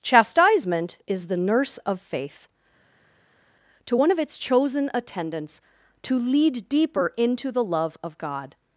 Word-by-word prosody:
Chastisement 230 - +5
is 185 -3 -4
the 185 - -2
nurse 235 +10 +1
of 195 -2 -4
faith; 140 -7 -9 1.4
to 240 - 0
one 280 +8 +5
of 380 - +1
its 310 - -3
chosen 280 +2 +1
attendants, 160 -9 -5 0.4
to 260 -1 0
lead 255 -1 +1
deeper 295 0 +1
into 245 +2 0
the 250 -1 0
Love 160 -3 -2
of 165 -2 -11
God. 140 -3 -8
235 Hz, 135 wpm, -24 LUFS, 170-275 Hz, 1.4 s, Chastisement